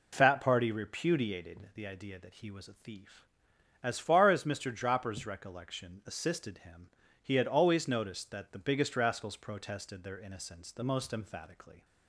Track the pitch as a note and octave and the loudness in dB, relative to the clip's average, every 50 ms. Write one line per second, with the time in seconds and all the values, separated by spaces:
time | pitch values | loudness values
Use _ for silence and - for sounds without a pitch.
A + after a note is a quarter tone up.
0 | _ _ - - C3+ C3 C#3+ C#3 - C3 B2+ A#2+ A#2+ A2+ G#2+ A2 G#2 - - - | _ _ 6 8 8 8 8 6 4 4 4 4 4 0 0 -4 -6 -6 -8 -2
1 | - E3+ F3 C#3+ A#2+ G#2 G2 F2+ E2+ E2+ E2+ F#2 G2 G2+ _ A2 G#2+ G2 G2 F#2+ | 2 2 2 2 2 -2 -4 -6 -8 -12 -16 -16 -18 -16 _ -12 -10 -10 -10 -12
2 | G#2 G2+ F#2+ F#2 F2+ F#2 - - - G#2+ G2 G2 F#2 - G2+ _ _ A#2+ A2 G2 | -12 -12 -12 -14 -16 -18 -18 -14 -12 -12 -12 -12 -16 -18 -20 _ _ -14 -14 -14
3 | G2 - - - _ _ _ _ _ _ _ _ _ _ _ _ - B2 A2+ - | -16 -20 -20 -20 _ _ _ _ _ _ _ _ _ _ _ _ -4 -4 -4 -2
4 | - - D#3+ F3+ G3+ G3+ F3+ D3 - D3+ C#3 - - C3 A2+ - - B2 B2+ B2 | 2 6 8 10 10 10 8 4 2 -4 -4 -2 -4 -6 -6 -2 0 0 0 0
5 | - A#2+ G#2 G2 - A2 G2 - - G2+ F2+ F2+ E2+ - - - F#2+ F2+ F#2 G2 | 0 -4 -6 -6 -8 -8 -10 -10 -12 -14 -14 -14 -14 -14 -14 -14 -14 -14 -18 -16
6 | _ - - - - D#3+ E3+ - - G#2+ F#2 - - F2 E2 E2+ F2 - _ _ | _ -12 -12 -4 -4 -4 -4 -4 -8 -12 -14 -14 -18 -20 -20 -20 -20 -20 _ _
7 | _ _ _ _ _ - C3+ C3 A#2+ B2 B2+ D3 F3 F3 E3+ E3 - C#3 B2 A2+ | _ _ _ _ _ 2 2 2 2 4 4 4 6 6 4 2 2 0 0 0
8 | G#2+ F#2+ F2 - - _ - G2+ F#2+ _ - G2+ - C#3 C#3 C3+ C#3+ - - B2+ | -2 -4 -6 -10 -12 _ -12 -12 -12 _ -16 -6 -2 -2 0 2 0 0 2 2
9 | A#2 A#2 A2 - - G#2 - - - - G#2 G2+ - - G#2 F#2+ - - G#2 F#2 | 2 2 0 -2 -8 -10 -10 -10 -12 -12 -12 -10 -8 -8 -8 -8 -8 -12 -14 -12
10 | F2 G2 F#2+ F#2+ G#2 G2 F#2+ F2+ - - F#2 E2+ F2 - - - A#2 C3 C3+ C3 | -12 -12 -12 -12 -12 -14 -12 -12 -12 -14 -14 -16 -18 -16 -10 -6 -2 -2 -2 -2
11 | B2+ - - A2 G#2 - - E2 E2 E2 F2+ _ - - - - _ _ _ _ | -2 -4 -6 -8 -8 -8 -12 -12 -12 -14 -20 _ -20 -20 -20 -20 _ _ _ _
12 | _ | _